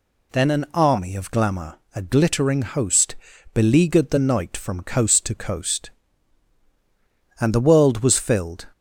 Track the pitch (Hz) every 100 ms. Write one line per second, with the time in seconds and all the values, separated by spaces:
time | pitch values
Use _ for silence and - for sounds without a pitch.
0 | _ _ _ 160 147 147 143 170 151 120
1 | 90 98 92 117 107 92 78 - _ -
2 | 90 131 165 - 139 139 110 151 101 -
3 | - - - - - 113 110 139 175 170
4 | 135 147 135 117 85 - - 87 - 131
5 | 113 - - 110 - 87 - - - _
6 | _ _ _ _ _ _ _ _ _ _
7 | _ _ _ - 113 113 135 160 143 110
8 | 123 - - 107 85 82 - _